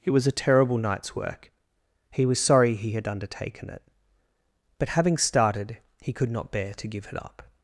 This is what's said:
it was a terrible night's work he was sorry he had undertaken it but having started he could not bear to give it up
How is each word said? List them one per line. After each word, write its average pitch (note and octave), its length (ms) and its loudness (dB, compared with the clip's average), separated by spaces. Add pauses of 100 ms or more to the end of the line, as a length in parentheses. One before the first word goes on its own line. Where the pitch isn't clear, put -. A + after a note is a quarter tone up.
it C#3+ 80 0
was C3+ 140 4
a C3+ 60 4
terrible C3 460 2
night's G#2+ 380 -4
work - 360 -8 (600)
he C3 140 0
was B2+ 140 0
sorry B2 360 6
he G#2 160 -6
had G#2+ 160 -4
undertaken G2+ 640 -8
it - 120 -14 (960)
but C#3+ 120 -2
having E3 280 2
started G#2+ 600 0 (240)
he - 120 -6
could A#2+ 180 -2
not A2+ 200 -6
bear G2+ 220 -4
to - 140 -10
give G#2 200 -8
it - 140 -10
up - 280 -18 (140)